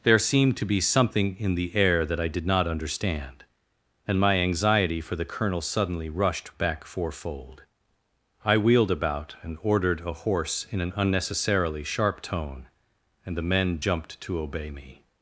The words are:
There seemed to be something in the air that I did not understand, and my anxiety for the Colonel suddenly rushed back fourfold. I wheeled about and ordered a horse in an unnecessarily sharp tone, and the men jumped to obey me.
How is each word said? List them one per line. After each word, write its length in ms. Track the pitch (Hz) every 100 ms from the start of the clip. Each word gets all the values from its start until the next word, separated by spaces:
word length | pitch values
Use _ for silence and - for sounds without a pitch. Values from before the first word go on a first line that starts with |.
There 160 | - 110
seemed 380 | - 139 135 -
to 80 |
be 160 | 98 101
something 560 | - 131 120 107 98 92
in 160 | 101
the 220 | 87 87
air 320 | 101 98 85 80
that 120 | 82
I 80 | 82
did 200 | 85 82
not 200 | 95 85
understand, 800 | 80 73 - 101 78 67 60 - _ _ _ _ _ -
and 120 | 95
my 200 | 101 95
anxiety 600 | 90 85 104 107 90 82
for 160 | -
the 100 | 82
Colonel 360 | 82 - 107 90
suddenly 480 | - - 92 85 80
rushed 480 | 78 98 - - _
back 280 | 85 80
fourfold. 800 | - - 82 80 85 69 65 65 - _ _ _ _ _ _ _
I 140 | 104 107
wheeled 320 | 107 120 101
about 460 | 82 80 73 78 -
and 160 | 82 78
ordered 400 | 107 104 90 80
a 120 | 85
horse 520 | 82 113 90 78 - -
in 100 | 98
an 120 | 87
unnecessarily 880 | 101 98 95 - 98 - 98 85 76
sharp 380 | 76 - 104 -
tone, 460 | - 87 76 65 62 _ _ _ _ _ -
and 100 | 85
the 60 |
men 360 | 85 95 92 82
jumped 440 | 95 85 - -
to 180 | - 85
obey 300 | 76 80 76
me. 340 | 71 65 65 _ _